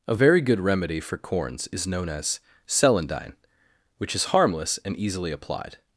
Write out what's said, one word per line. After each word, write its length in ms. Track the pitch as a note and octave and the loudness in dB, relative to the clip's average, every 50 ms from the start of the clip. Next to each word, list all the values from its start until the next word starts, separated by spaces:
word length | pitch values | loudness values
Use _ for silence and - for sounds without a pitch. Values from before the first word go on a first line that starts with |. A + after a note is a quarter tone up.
| _ | _
A 80 | - A2+ | -2 2
very 260 | G2+ C3 D3 F3 F3+ | 4 6 6 6 6
good 200 | C#3+ B2 A#2 F#2+ | 4 2 2 2
remedy 400 | F#2 G2 G2 F#2+ F2 D#2+ E2 D#2+ | 4 2 2 2 0 -2 -4 -6
for 180 | - - - | -4 -6 -8
corns 500 | D#2 - - F#2+ F2+ D2 B1 C2 - - - | -8 -6 -4 -2 -2 -2 -4 -6 -10 -10 -8
is 160 | - F#2+ F2 | -6 -6 -4
known 200 | F#2+ F2+ F2+ F2+ | -4 -2 -2 -4
as 320 | F2 E2 E2 D#2+ - - - _ _ _ _ _ | -4 -6 -6 -4 -6 -6 -6 _ _ _ _ _
"Celandine," 680 | - - - - C3+ A#2 F#2 D#2+ C#2+ D2+ - - - - _ _ _ _ _ _ _ _ _ _ _ _ _ | -4 2 4 6 6 6 4 0 -2 -6 -8 -8 -12 -18 _ _ _ _ _ _ _ _ _ _ _ _ _
which 160 | G#2 - - | -8 -6 -4
is 120 | F#2+ - | -4 -2
harmless 520 | - - F#3+ F3+ A#2 E2+ D#2+ D#2+ - - - _ | 2 4 4 4 4 2 -2 -4 -6 -6 -6 _
and 120 | G2 G2+ | -8 -6
easily 360 | - G#2 G#2 F2+ F#2 F2+ E2 | -4 -4 -4 -4 -4 -4 -4
applied. 460 | D2 D2 - - - - - - - _ _ _ _ | -6 -6 -6 -8 -8 -8 -8 -12 -16 _ _ _ _